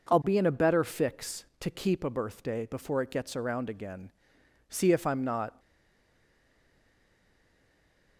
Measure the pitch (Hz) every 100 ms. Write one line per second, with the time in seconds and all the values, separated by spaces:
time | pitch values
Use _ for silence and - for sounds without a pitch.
0 | - 175 170 202 180 135 160 170 151 -
1 | 139 - - - - _ - - 190 175
2 | 143 120 107 - 131 113 113 131 - 135
3 | 127 135 123 135 120 120 117 104 101 92
4 | 92 _ _ _ _ _ _ - 190 165
5 | 151 135 131 117 110 - _ _ _ _
6 | _ _ _ _ _ _ _ _ _ _
7 | _ _ _ _ _ _ _ _ _ _
8 | _